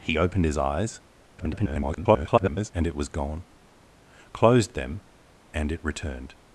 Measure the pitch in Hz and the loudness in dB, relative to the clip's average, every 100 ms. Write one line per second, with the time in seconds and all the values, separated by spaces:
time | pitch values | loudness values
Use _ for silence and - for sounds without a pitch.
0 | - 78 90 95 80 73 67 76 113 - | 0 0 2 2 0 2 0 -2 -4 -8
1 | - _ _ - 78 - 101 73 71 - | -20 _ _ -8 -8 -4 -2 -2 -4 -2
2 | 87 110 78 117 95 82 104 87 82 76 | 4 4 6 2 2 -2 -4 -2 -2 -2
3 | 73 76 71 80 - - - _ - - | -6 -4 -4 -6 -12 -20 -20 _ -20 -20
4 | - - - - 113 123 101 73 64 95 | -20 -20 -20 4 6 6 2 -4 -8 -10
5 | - - - - - 78 76 80 80 - | -14 -20 -20 -20 -10 -4 -4 -4 -6 -6
6 | 76 64 65 - - | -8 -8 -14 -20 -20